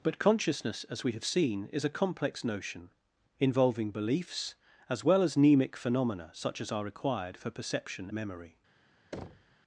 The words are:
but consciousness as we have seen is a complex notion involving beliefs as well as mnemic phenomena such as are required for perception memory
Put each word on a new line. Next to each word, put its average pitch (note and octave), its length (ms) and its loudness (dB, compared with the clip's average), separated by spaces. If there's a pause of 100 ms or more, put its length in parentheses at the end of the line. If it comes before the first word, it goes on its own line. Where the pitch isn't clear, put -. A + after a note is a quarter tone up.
but D#3+ 140 0
consciousness F3 680 2
as - 180 -8
we C3 80 2
have A2 140 -8
seen A2 460 -2
is D3 140 -4
a C#3+ 40 0
complex D#3+ 540 -2
notion G2 460 -6 (500)
involving B2 520 2
beliefs A2+ 640 -4 (340)
as A2 140 -4
well F#3 180 6
as E3 140 0
mnemic C#3+ 400 6
phenomena A#2+ 580 -2
such - 260 -6
as A2 120 -6
are G#2 140 -2
required G2+ 520 -4
for - 140 -8
perception - 600 -6
memory F#2 460 -8 (1080)